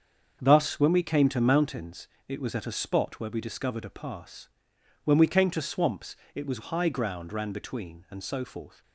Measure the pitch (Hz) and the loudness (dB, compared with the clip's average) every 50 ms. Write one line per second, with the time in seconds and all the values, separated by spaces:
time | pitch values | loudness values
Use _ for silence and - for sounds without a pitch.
0 | _ _ _ _ _ _ _ _ 123 131 147 151 147 - - - 143 156 175 180 | _ _ _ _ _ _ _ _ 6 8 8 8 6 0 2 2 4 6 6 4
1 | 170 - 160 151 143 131 - 127 120 123 135 147 151 139 - 117 82 85 85 - | 2 2 4 4 4 4 4 4 4 4 4 4 2 0 -4 -10 -10 -10 -12 -16
2 | - _ _ _ _ - 139 - 131 117 - 113 - 120 107 - - - - 160 | -20 _ _ _ _ -10 -8 -6 -6 -4 -4 -4 -6 -6 -8 -8 -6 0 0 0
3 | 110 - - - 113 110 113 113 101 110 - - - 131 110 113 104 95 _ - | 0 -2 -6 -8 -8 -4 -4 -6 -6 -6 -8 -6 -6 -4 -4 -6 -10 -10 _ -12
4 | - 139 107 87 87 - - - - _ _ _ _ _ _ _ _ _ _ _ | -10 -10 -10 -10 -12 -16 -20 -20 -20 _ _ _ _ _ _ _ _ _ _ _
5 | _ 151 147 156 165 156 - 190 190 185 - 165 139 - - - 175 143 101 82 | _ 2 6 6 6 4 4 2 2 2 0 -4 -6 -6 -2 0 0 0 -2 -4
6 | - - - _ _ _ _ 143 143 139 127 110 - - 165 175 175 170 127 127 | -12 -18 -18 _ _ _ _ -10 -6 -6 -6 -6 -6 -6 -4 -2 -2 -2 0 0
7 | 117 101 92 87 85 87 101 107 107 104 98 98 - - - 120 95 85 82 85 | -2 -2 -4 -6 -8 -6 -6 -4 -4 -4 -6 -8 -8 -8 -8 -8 -8 -10 -12 -16
8 | 90 _ 98 98 - - 139 131 127 - - 90 76 - - _ _ _ | -16 _ -12 -12 -8 -6 -6 -6 -6 -8 -10 -12 -12 -12 -20 _ _ _